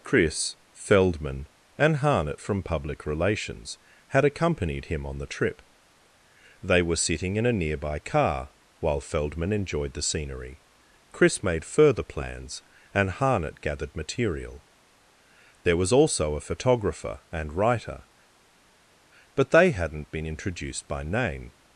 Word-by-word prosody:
Chris, - - +2 0.2
Feldman 75 -7 +2 0.3
and 150 +2 +5
Harnett 135 - +1
from 100 -3 -3
Public 85 -5 -6
Relations 85 +7 -3 0.3
had 135 +1 +4
accompanied 140 - 0
him 80 -5 -5
on 70 0 -9
the 70 - -8
trip. - - -3 1.0
They 90 -1 +5
were 85 -1 0
sitting 90 +4 0
in 110 - +1
a 125 - +4
nearby 75 -6 -3
car - - 0 0.3
while - - -1
Feldman 85 +7 -3
enjoyed 75 -9 -3
the - - -8
scenery, 65 -4 -4 0.5
Chris 175 -9 +4
made 85 -5 -1
further 150 -2 +5
plans, 65 0 -10 0.3
and 100 -1 +3
Harnett 130 +4 0
gathered - - -6
material. - - -5 1.0
There 85 - +5
was 90 +2 +1
also 125 - +5
a 75 - -6
photographer 125 -5 -1
and 80 -2 -7
writer, 110 +4 0 1.3
but 135 -1 +2
they 170 +2 +8
hadn't 75 - -6
been 80 0 -6
introduced 80 -2 -7
by 70 - -6
name. 65 -4 -3
85 Hz, 130 wpm, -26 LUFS, 75-110 Hz, 1.3 s, they